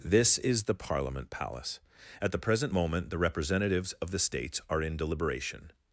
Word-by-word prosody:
This 115 +6 +8
is 120 -4 +2
the 110 - 0
Parliament 65 - -5
palace. 60 -1 -7 0.4
At - - +1
the - - -2
present 110 +4 +1
moment 85 -1 -1
the 85 - -4
representatives 90 +3 0
of 85 - -8
the 95 - -3
States - - +1
are 80 0 0
in 80 0 -3
deliberation. 80 0 -4
85 Hz, 170 wpm, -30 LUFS, 80-100 Hz, 0.4 s, This